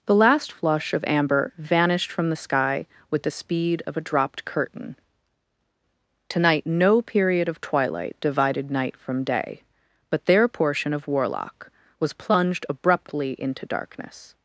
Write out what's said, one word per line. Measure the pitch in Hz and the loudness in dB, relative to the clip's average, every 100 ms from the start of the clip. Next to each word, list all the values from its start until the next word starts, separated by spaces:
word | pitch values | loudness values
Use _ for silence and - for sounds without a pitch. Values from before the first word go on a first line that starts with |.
| - | 4
The | |
last | 208 220 294 - | 6 6 4 -2
flush | - 160 156 - | -2 0 0 0
of | 151 | -4
amber | - 147 143 139 - - | 0 2 4 2 0 -8
vanished | 151 170 175 175 - | 0 2 4 2 -2
from | - 165 | -2 -2
the | 156 | -2
sky | - 135 135 139 - _ _ | -2 0 0 -2 -8 _ _
with | 151 | -2
the | 165 | -2
speed | - - 170 170 170 - | -6 -4 -2 0 -2 -4
of | 160 | -8
a | |
dropped | 160 147 135 - - | -2 0 0 -4 -6
curtain. | - 131 - - - _ _ _ _ _ _ _ _ _ _ _ _ _ | -4 -4 -6 -12 -14 _ _ _ _ _ _ _ _ _ _ _ _ _
Tonight | 175 170 156 160 | 0 2 2 0
no | 170 185 226 | 2 4 4
period | 233 208 190 180 170 | 2 0 2 0 -2
of | 160 | -6
twilight | - 147 131 82 85 - | -2 0 0 -2 -8 -4
divided | 151 139 135 135 139 | -2 2 0 0 -4
night | 135 131 - | -2 -4 -6
from | - 131 | -6 -4
day, | 131 117 - - _ _ _ _ _ | -2 -2 -4 -12 _ _ _ _ _
but | 156 - | -2 4
their | 190 233 | 4 4
portion | - 156 143 151 | 2 0 0 -2
of | 147 143 | -4 -2
Warlock | 139 113 50 50 _ - _ _ _ | -2 0 -4 -8 _ -20 _ _ _
was | 151 | -4
plunged | - - 190 180 180 - | -4 0 2 2 -2 -6
abruptly | 147 180 175 - 147 135 - | -2 2 2 0 -6 -4 -4
into | 135 131 - | -6 -6 -6
darkness. | - - - - - - _ | -6 -6 -14 -16 -18 -20 _